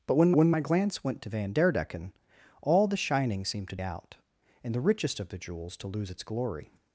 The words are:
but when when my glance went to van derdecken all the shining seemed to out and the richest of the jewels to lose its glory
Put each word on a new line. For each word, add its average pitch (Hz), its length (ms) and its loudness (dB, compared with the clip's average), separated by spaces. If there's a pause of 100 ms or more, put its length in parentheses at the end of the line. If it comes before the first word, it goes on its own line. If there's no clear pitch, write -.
but 131 80 4
when 165 180 6
when 160 160 8
my 160 100 2
glance 175 440 0
went 131 180 -4
to 110 80 -10
van 104 240 -2
derdecken 92 580 0 (500)
all 190 260 4
the 202 80 0
shining 120 500 0
seemed 101 240 -6
to 95 100 -6
out 92 360 -8 (480)
and 120 100 -4
the 120 80 0
richest 170 380 0
of 98 100 -6
the 92 80 -8
jewels 87 400 -10
to - 100 -10
lose 98 240 -4
its - 120 -12
glory 110 480 -6 (240)